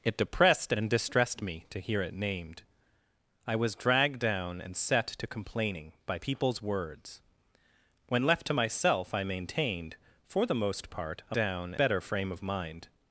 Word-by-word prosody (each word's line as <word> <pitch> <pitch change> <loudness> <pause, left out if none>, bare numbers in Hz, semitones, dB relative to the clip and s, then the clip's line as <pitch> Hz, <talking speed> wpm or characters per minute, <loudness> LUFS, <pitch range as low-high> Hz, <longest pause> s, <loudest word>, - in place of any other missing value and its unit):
It - - 0
depressed - - +5
and 110 +1 +1
distressed 120 0 +2
me 85 -5 -7
to 100 - -7
hear 100 +1 -1
it 90 - -5
named.' 95 -5 -5 0.8
I 110 - -1
was 110 -2 0
dragged 130 +2 +4
down 90 -6 -1
and 90 -1 -11
set 90 - +2
to - - -6
complaining 100 -6 -5
by - - -3
people's 130 -4 -1
words. 95 -7 -6 0.9
When 125 +1 +2
left 165 -2 +4
to 150 - +1
myself 115 -7 +2
I 100 -2 0
maintained 95 - -3 0.3
for - - +1
the - - 0
most 100 -4 -2
part - - -7
a - - -3
down 90 -5 -1
better - - +4
frame 95 -2 -3
of 90 +2 -9
mind. 90 -5 -6
100 Hz, 165 wpm, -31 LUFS, 90-115 Hz, 0.9 s, depressed